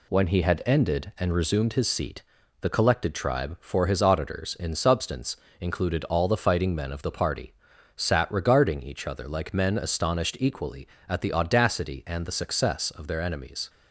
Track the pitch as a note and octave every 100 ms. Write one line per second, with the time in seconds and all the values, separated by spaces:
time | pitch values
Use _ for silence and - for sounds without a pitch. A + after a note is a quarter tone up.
0 | _ F#2+ F2+ F#2+ F2 E2+ - D3 A2 C#2+
1 | - - F2+ F2 E2 G2+ A2+ C3 A#2 -
2 | D2 - _ _ _ _ F#2 - A#2 B2
3 | E2+ - D2 B1+ C#2 E2+ - F#2+ F2+ F#2
4 | G2 F2+ D2 - - - E2+ D#2+ B2+ C3
5 | - B1+ A#1+ - _ _ F2+ - F2+ E2
6 | - E2+ F#2 G#2+ - F2+ F#2 D#2+ C#2 C#2
7 | E2+ - E2+ C2 - _ _ - _ -
8 | - F2 E2 G2 A#2+ C3+ A2+ D2 C2+ -
9 | - C2+ B1+ D#2 - F#2+ F#2+ G#2 - -
10 | E2 E2+ E2+ - C3+ - C#2+ C2+ - -
11 | - F2+ - E2 E2+ A#2+ A#2+ - E2+ C#2
12 | - E2+ E2+ - - - A#2+ D#2+ - -
13 | D#2+ E2 F2 D2+ C2+ - - _ _